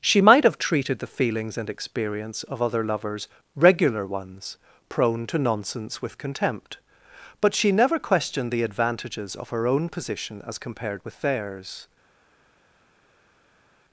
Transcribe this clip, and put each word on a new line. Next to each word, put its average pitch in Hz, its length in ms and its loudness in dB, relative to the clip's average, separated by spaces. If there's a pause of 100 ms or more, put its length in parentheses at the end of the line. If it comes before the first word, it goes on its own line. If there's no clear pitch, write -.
She - 160 4
might 226 240 8
have - 140 4
treated 139 400 0
the 127 100 -8
feelings 110 520 -2
and 107 100 -6
experience 107 760 -6
of 123 160 -8
other 117 240 0
lovers 104 440 -4 (280)
regular 147 500 4
ones, 95 520 -10 (320)
prone 117 380 0
to 165 100 -4
nonsense 113 640 -2
with - 160 -8
contempt, - 640 -4 (600)
but 208 140 4
she - 180 2
never 262 280 4
questioned 143 520 0
the 120 120 0
advantages 113 720 -4
of 101 140 -10
her 117 180 -2
own 147 220 2
position 110 580 -8
as 113 100 -8
compared 107 480 -8
with - 160 -14
theirs. 101 680 -6 (2000)